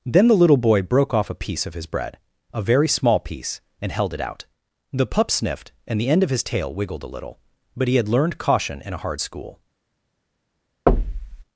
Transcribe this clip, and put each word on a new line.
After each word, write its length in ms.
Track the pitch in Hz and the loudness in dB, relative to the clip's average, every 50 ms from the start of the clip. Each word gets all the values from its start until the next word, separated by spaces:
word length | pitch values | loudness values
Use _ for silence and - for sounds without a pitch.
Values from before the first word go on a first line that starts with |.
| _ | _
Then 220 | 123 117 175 220 | 4 4 6 6
the 100 | 240 226 | 8 6
little 200 | 180 175 165 147 | 6 8 6 6
boy 240 | 131 113 113 107 101 | 6 6 4 4 4
broke 320 | 92 90 123 135 139 - - | 2 2 2 2 2 2 0
off 160 | 110 101 - | -2 -2 -2
a 60 | 92 | -6
piece 320 | _ - - 87 - - | _ -8 -8 -6 -6 -6
of 80 | - 82 | -8 -8
his 100 | 85 80 | -10 -10
bread 320 | - - 73 60 57 - _ _ _ _ _ _ _ - | -6 -6 -6 -6 -8 -12 _ _ _ _ _ _ _ -8
a 80 | 117 | -6
very 260 | 98 107 120 139 156 | 0 2 2 2 2
small 300 | 147 - - - 120 110 | 0 0 2 2 2 2
piece 440 | 90 _ - 82 65 60 - - - _ _ _ _ | 2 _ -4 -10 -8 -8 -10 -12 -12 _ _ _ _
and 140 | 101 95 - | -8 -6 -4
held 200 | 107 104 92 80 | -4 -4 -4 -4
it 60 | 71 | -6
out. 240 | 67 55 - - - _ _ _ _ _ _ _ _ _ | -8 -8 -8 -14 -18 _ _ _ _ _ _ _ _ _
The 140 | - 127 131 | -2 -2 -2
pup 260 | - - 208 220 - | 0 0 -2 0 0
sniffed, 400 | - - 120 87 71 - - - _ _ _ | -2 -2 -2 -4 -4 -6 -10 -20 _ _ _
and 140 | - 113 107 | -4 -4 -2
the 80 | 113 127 | 0 2
end 120 | 151 185 | 2 2
of 80 | 190 135 | 2 2
his 140 | 135 120 - | 0 -4 -4
tail 300 | - - 101 78 67 73 | -4 -4 -4 -4 -4 -4
wiggled 300 | 92 101 87 90 71 - | -6 -6 -6 -6 -10 -10
a 100 | 64 65 | -10 -12
little, 260 | 60 - 60 - _ _ _ _ _ _ _ _ | -12 -12 -14 -16 _ _ _ _ _ _ _ _
but 100 | 123 131 | -4 -2
he 80 | 123 127 | 0 2
had 140 | 123 107 104 | 0 2 2
learned 280 | 113 127 151 175 - | 0 0 0 -2 -4
caution 440 | - - - 131 110 - - 71 - | -4 0 0 0 0 0 -6 -10 -12
in 120 | - 101 | -10 -10
a 120 | 92 82 | -10 -8
hard 200 | - 87 76 - | -6 -6 -6 -6
school. 420 | - - - 71 58 53 - _ _ _ _ _ _ _ _ _ _ _ _ _ _ _ _ _ _ _ _ _ _ _ _ _ _ - - - - - - - - - - - - _ _ | -8 -10 -10 -12 -12 -12 -16 _ _ _ _ _ _ _ _ _ _ _ _ _ _ _ _ _ _ _ _ _ _ _ _ _ _ 2 2 4 0 -2 -6 -8 -10 -12 -16 -18 -20 _ _